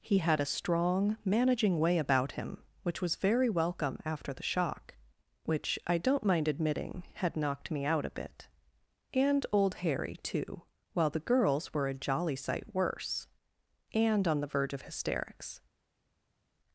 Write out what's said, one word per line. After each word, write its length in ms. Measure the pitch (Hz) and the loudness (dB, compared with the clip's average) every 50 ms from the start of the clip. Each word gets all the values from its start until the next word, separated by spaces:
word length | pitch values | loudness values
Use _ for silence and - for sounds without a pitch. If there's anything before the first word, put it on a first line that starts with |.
He 160 | _ - 202 | _ 2 0
had 220 | 190 156 170 156 147 | 2 4 2 2 2
a 60 | 143 | 0
strong, 720 | - - - - - 170 170 170 180 180 190 202 208 214 - - | -2 -4 -6 -2 0 2 2 2 2 2 2 2 0 0 -2 0
managing 560 | 185 196 226 254 254 254 233 220 196 180 160 | 0 2 4 4 2 2 4 2 2 4 4
way 180 | 156 170 180 170 | 4 4 4 2
about 340 | 147 135 135 131 131 139 - | 2 4 2 2 2 0 -4
him 300 | - 104 - - - - - _ - - | -6 -6 -6 -8 -10 -12 -20 _ -6 -4
which 200 | 175 165 - 185 | -4 -2 -2 -2
was 120 | 170 - | -2 -2
very 320 | - - 190 220 247 262 | 0 2 2 4 4 2
welcome 520 | 240 190 170 160 175 175 - 156 139 135 - - | 2 2 2 0 0 0 -2 -2 -2 -2 -4 -4
after 260 | 156 160 - - - | -4 -4 -4 -4 -8
the 100 | 131 - | -8 -6
shock, 540 | - - - - 175 151 - - - - - - - - _ _ _ _ _ _ _ | -6 -4 -2 0 0 -2 -4 -8 -14 -20 -20 -20 -20 -20 _ _ _ _ _ _ _
which 340 | - 160 147 - - - - _ | -2 -2 0 0 -4 -6 -4 _
I 120 | - 175 170 | 0 0 2
don't 260 | 175 254 277 277 - | 2 2 0 2 2
mind 240 | 202 180 165 151 160 | 2 2 4 2 0
admitting 560 | 147 151 156 156 147 - - 50 - - - - - | 0 0 0 0 0 -2 -4 -6 -8 -10 -12 -12 -6
had 200 | - - 165 - | -2 -2 -2 0
knocked 340 | 160 151 147 139 - - - | 0 -2 -2 -2 -4 -4 -4
me 140 | 156 143 139 | -2 -2 0
out 220 | 147 160 151 - | 0 0 0 0
a 40 | - | -4
bit, 380 | - - - - - - - - _ _ _ _ _ _ _ _ _ _ _ _ | -6 -6 -8 -8 -10 -16 -20 -20 _ _ _ _ _ _ _ _ _ _ _ _
and 320 | - 254 269 285 285 285 - - | 0 2 2 4 2 0 0 2
old 220 | - 202 196 190 180 | 2 4 4 2 0
Harry, 420 | - 180 170 139 - - - - - | 0 -2 0 0 0 -2 -6 -8 -8
too, 400 | - - - 156 - - - 170 - _ _ _ _ _ _ | -8 -4 -2 -2 -2 -4 -8 -12 -14 _ _ _ _ _ _
while 160 | 180 160 151 | 0 0 0
the 100 | - 160 | 0 -2
girls 540 | - - 247 262 220 156 135 151 - - - | 0 2 4 4 4 4 2 0 -2 -4 -4
were 140 | 151 139 135 | -2 -2 -2
a 60 | 135 | -2
jolly 420 | 135 - - 135 147 180 170 135 | -4 -2 -2 0 0 0 -2 -2
sight 380 | 131 - - - - - - - | -2 -2 -2 -4 -4 -4 -4 -2
worse, 540 | 185 185 - - - - - - - - _ _ _ _ _ _ _ _ _ _ _ _ _ | 0 0 0 -2 -4 -6 -6 -6 -6 -8 _ _ _ _ _ _ _ _ _ _ _ _ _
and 340 | - 220 226 226 214 208 190 | -2 0 2 2 2 2 2
on 140 | 180 151 147 | 2 2 0
the 60 | 147 | 0
verge 260 | 143 - 139 139 - | 0 0 -2 -2 0
of 80 | - 135 | -4 -8
hysterics. 800 | - - - - - - - - - - - _ - - - - _ _ _ _ _ _ _ _ _ _ _ _ _ _ _ _ _ _ _ _ _ _ | -8 -10 -12 -6 -4 -2 -2 -2 -4 -6 -12 _ -14 -14 -14 -16 _ _ _ _ _ _ _ _ _ _ _ _ _ _ _ _ _ _ _ _ _ _